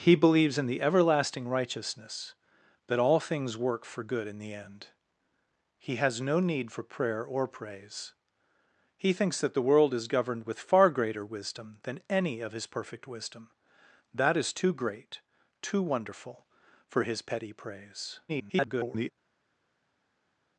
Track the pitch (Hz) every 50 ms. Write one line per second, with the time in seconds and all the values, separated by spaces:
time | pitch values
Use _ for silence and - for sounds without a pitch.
0 | - 170 175 156 160 165 160 160 156 147 123 143 139 120 127 165 147 147 180 185
1 | 175 165 156 147 135 - - 139 123 120 127 131 127 123 - 117 107 - - -
2 | 110 - - - - - - _ _ _ _ _ _ _ _ _ _ - 123 120
3 | 120 131 156 160 - - 165 147 135 123 107 110 123 127 117 113 - - - 127
4 | 117 107 127 117 107 104 101 104 107 107 104 104 101 98 101 101 - - _ _
5 | _ _ _ _ _ _ _ _ _ _ _ _ _ _ _ _ - - - -
6 | 143 135 117 113 131 139 151 180 185 175 160 135 127 110 - - 117 _ - -
7 | 139 117 110 110 120 143 131 135 131 120 - - 117 104 101 98 101 107 - -
8 | - - _ _ _ _ _ _ _ _ _ _ _ _ _ _ _ _ _ _
9 | - 190 180 - 208 180 - - - - - 143 120 131 143 151 151 143 127 117
10 | 113 113 139 127 117 123 120 117 110 113 113 - - - 190 190 196 180 139 123
11 | 117 110 107 107 104 104 113 101 101 - - - 113 107 107 - - 131 127 -
12 | _ - 196 190 185 165 120 113 117 107 107 113 104 - - 123 110 - - 113
13 | - 135 123 113 107 - - 117 113 _ _ _ _ _ _ _ _ _ _ _
14 | _ _ - 117 131 147 165 165 127 - - - - 185 170 127 127 110 101 117
15 | - _ - - _ _ _ _ _ _ _ _ - - - 202 190 165 139 120
16 | 110 107 98 - - 127 123 - _ _ _ _ _ _ _ _ _ _ - 127
17 | 107 110 113 107 - - 117 117 117 104 104 - - 117 101 98 101 104 98 -
18 | - - - - _ - 160 135 110 101 - 185 139 117 135 123 117 120 - 110
19 | 120 - _ _ _ _ _ _ _ _ _ _ _ _ _ _ _ _ _ _
20 | _ _ _ _ _ _ _ _ _ _ _